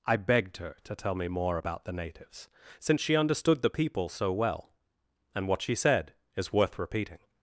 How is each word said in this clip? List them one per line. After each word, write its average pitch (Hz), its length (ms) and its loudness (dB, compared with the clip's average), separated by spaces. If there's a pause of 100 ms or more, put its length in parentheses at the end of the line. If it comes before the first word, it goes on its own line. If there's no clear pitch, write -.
I 117 120 4
begged 101 400 0
her 80 260 -10
to - 120 -8
tell 98 200 -2
me 90 120 -2
more 90 300 0
about 85 300 -6
the 92 80 -8
natives, - 560 -10 (300)
since 156 220 2
she 156 160 2
understood 156 460 2
the - 80 2
people 101 380 -2
so 98 220 -2
well, 98 400 -2 (640)
and 95 140 -2
what 92 120 2
she 120 140 -2
said 110 380 2 (240)
is 95 160 -4
worth 104 260 4
repeating. 98 400 -4 (240)